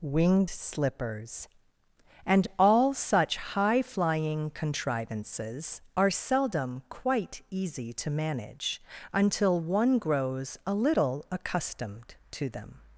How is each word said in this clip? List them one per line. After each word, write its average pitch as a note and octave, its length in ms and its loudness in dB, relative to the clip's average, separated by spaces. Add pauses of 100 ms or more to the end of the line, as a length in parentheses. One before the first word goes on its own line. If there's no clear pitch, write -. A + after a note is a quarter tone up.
Winged F3 460 4
slippers, A#2 1000 -6 (760)
and F#3+ 220 6 (100)
all A3+ 360 6
such - 420 2
high A3 480 0
flying D#3 640 -2
contrivances, A#2 1300 -6 (160)
are G3 120 4
seldom E3+ 800 -2
quite - 520 -2 (100)
easy D#3 420 -6
to - 160 -6
manage D3 720 -4 (320)
until G3 460 2
one G#3+ 400 2
grows C3+ 680 -2
a G3+ 80 -2
little G3+ 580 2
accustomed A#2+ 840 -6 (160)
to C#3 180 -4
them. A2 300 -12 (180)